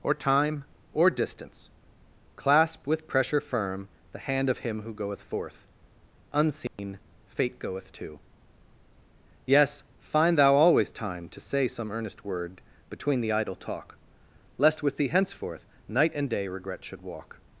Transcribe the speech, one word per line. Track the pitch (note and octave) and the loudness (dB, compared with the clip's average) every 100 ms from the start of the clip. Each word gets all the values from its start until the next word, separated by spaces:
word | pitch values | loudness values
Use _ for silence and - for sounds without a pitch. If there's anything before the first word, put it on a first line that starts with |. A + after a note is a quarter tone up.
Or | C3+ | -2
time, | - C#3+ C#3 D3 D3+ - - _ | -2 2 2 2 -4 -10 -20 _
or | D3 F3+ | 2 2
distance, | B2 A2+ - D2 - - _ _ _ - - - | 2 -4 -4 -16 -16 -20 _ _ _ -20 -20 -20
clasp | - C#3 D3 D#3+ - - | -4 4 4 4 -2 -2
with | D#3 - | -2 0
pressure | C3+ B2+ D3 | 0 2 -2
firm | - A#2+ G2 F#2+ G2 - - | 0 -2 -2 -4 -10 -18 -16
The | - | -10
hand | - C3+ C3+ | -4 0 0
of | B2 | -2
him | A#2+ G#2+ | -4 -6
who | A2 | -8
goeth | G#2+ G2+ G2+ | -6 -6 -6
forth; | - G#2+ E2 - _ _ - _ - _ _ | -6 -6 -6 -12 _ _ -20 _ -20 _ _
Unseen, | D3 D#3 - - - G2+ G2 - - _ | 0 0 0 -8 -8 -10 -10 -16 -20 _
Fate | - B2+ B2+ | -2 -2 -2
goeth | G#2 F#2+ - | -6 -6 -10
too. | - E2+ D2+ - - - - - - - - _ _ _ - | -12 -12 -12 -20 -20 -20 -20 -20 -20 -20 -20 _ _ _ -16
Yes, | - C#3 C#3+ - - - | 2 4 4 0 -16 -20
find | - D3+ E3+ D#3+ | -2 2 4 6
thou | C#3 | 6
always | C#3 E3+ C#3 G#2+ | 8 6 6 2
time | - G#2 F2 E2+ | -4 -6 -6 -10
to | - | -14
say | - C#3 C3 | -4 -2 -2
some | - G#2+ | -2 -6
earnest | A2+ G#2+ - | -6 -6 -8
word | G2+ F2+ F2 F#2 - - - | -6 -6 -6 -10 -20 -20 -14
Between | - - C3 | -6 -2 0
the | A2 | 0
idle | G#2+ G#2 | 0 -2
talk, | F#2 - F2 - - - - - - _ - | -6 -8 -8 -10 -20 -20 -20 -20 -20 _ 2
Lest | D3 - | 2 4
with | D3 - | -2 0
thee | C#3 | 0
henceforth, | E3+ G3 - F#2 E2 - - - | 2 0 -4 -8 -8 -14 -20 -4
Night | A2+ D#3+ | 0 0
and | D3+ C#3 | 0 -2
day, | A2 G2 | -2 -4
regret | F#2+ F#2+ F#2 | -6 -8 -8
should | - F2+ | -10 -12
walk. | F#2 D#2+ - - _ - | -10 -12 -14 -20 _ -20